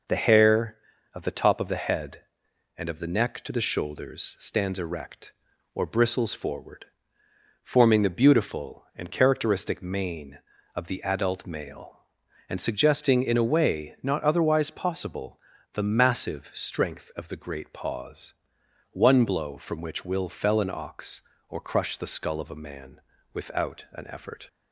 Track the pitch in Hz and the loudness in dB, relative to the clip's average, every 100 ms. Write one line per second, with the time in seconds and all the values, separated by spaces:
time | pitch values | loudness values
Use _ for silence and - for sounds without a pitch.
0 | - 95 - 110 110 110 113 _ _ _ | -2 0 6 6 8 4 0 _ _ _
1 | _ - - - 107 98 95 90 - 87 | _ -6 -6 2 2 2 -2 -2 -2 -2
2 | 76 - _ _ _ _ _ - 82 78 | -4 -12 _ _ _ _ _ -10 -8 -6
3 | 85 95 120 - - 120 - - 76 73 | -4 0 0 -2 -6 -4 -2 -2 -4 -6
4 | 71 69 - - - 107 98 95 85 82 | -10 -8 -8 -8 -2 -2 0 -2 -4 -6
5 | 67 - - _ _ _ _ - 85 113 | -8 -16 -20 _ _ _ _ -6 -2 2
6 | 120 - 117 - 80 71 69 73 - _ | 2 2 -2 -2 -4 -6 -10 -18 -20 _
7 | _ _ _ _ _ _ - 127 117 107 | _ _ _ _ _ _ 0 6 8 6
8 | 101 90 139 127 - 78 69 - _ - | 4 6 6 6 2 -8 -8 -14 _ -14
9 | 90 - 131 131 113 95 - 92 90 98 | -12 2 4 4 2 0 0 -6 -4 -4
10 | 92 82 71 71 _ _ _ - 87 95 | -4 -6 -10 -18 _ _ _ -10 -6 -6
11 | 98 95 95 92 92 78 71 69 - - | -2 0 0 -2 -6 -10 -10 -12 -16 -20
12 | _ _ _ _ _ 95 - 107 151 143 | _ _ _ _ _ -2 -2 2 2 4
13 | - 127 123 120 117 160 139 78 76 - | 4 2 4 2 2 2 2 0 -6 -8
14 | 135 147 151 165 156 156 151 - 180 165 | -4 0 2 2 2 2 0 -2 -4 -4
15 | 85 73 65 _ _ _ _ - 104 110 | -6 -6 -10 _ _ _ _ -2 0 4
16 | 127 123 - 73 - - - - 92 78 | 4 4 -2 -6 -8 -6 -4 0 -2 -2
17 | - - - 90 - 78 - - 78 64 | -12 -14 -10 -10 -6 -8 -8 -8 -6 -6
18 | 65 - - _ _ _ _ _ _ 92 | -10 -10 -10 _ _ _ _ _ _ 4
19 | 117 131 107 87 76 71 - 82 82 - | 6 6 4 0 -2 -10 -8 -6 -6 -8
20 | 90 95 90 - 104 107 95 87 76 - | -4 -2 -2 0 2 2 0 -4 -8 -10
21 | - - _ _ _ 85 - 107 92 - | -10 -12 _ _ _ -12 -2 -2 -2 -6
22 | - - 85 78 73 78 76 69 67 65 | -4 -4 -4 -4 -6 -10 -12 -14 -16 -20
23 | _ _ _ 85 - 85 78 - - - | _ _ _ -10 -4 -2 -2 -6 -16 -14
24 | - - - - - _ _ | -12 -12 -12 -14 -18 _ _